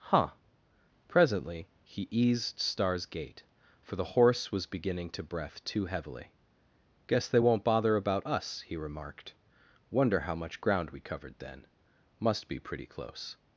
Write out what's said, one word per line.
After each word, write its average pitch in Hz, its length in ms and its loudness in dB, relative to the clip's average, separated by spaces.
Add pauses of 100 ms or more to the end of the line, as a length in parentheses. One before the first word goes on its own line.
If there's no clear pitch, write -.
Huh!" 143 260 4 (760)
Presently 85 600 2 (160)
he - 260 -8
eased 120 500 2
Star's 92 460 -2
gait, - 380 -12 (380)
for - 140 -8
the 90 200 -4
horse 123 360 6
was 95 140 -2
beginning 87 440 -4
to - 140 -8
breath 78 400 -8
too 101 240 -2
heavily. 76 460 -8 (760)
"Guess 123 200 0
they 123 120 6
won't 117 260 6
bother 110 320 4
about 98 300 0
us," - 360 -6
he - 160 -8
remarked. 76 580 -10 (560)
"Wonder 110 300 4
how 85 140 -4
much 82 260 -8
ground 92 300 0
we 71 100 -12
covered - 380 -10
then. 65 280 -14 (540)
Must 110 260 0
be 67 140 -8
pretty 69 260 -10
close...." - 520 -14 (180)